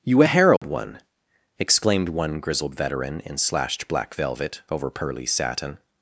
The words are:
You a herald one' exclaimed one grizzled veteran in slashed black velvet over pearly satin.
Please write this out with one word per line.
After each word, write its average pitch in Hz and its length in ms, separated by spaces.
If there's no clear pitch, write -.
You 127 200
a 151 40
herald 156 400
one' 73 360
exclaimed 98 480
one 80 320
grizzled 76 340
veteran 69 520
in 71 120
slashed - 520
black 71 260
velvet 69 560
over 69 220
pearly 64 340
satin. 69 540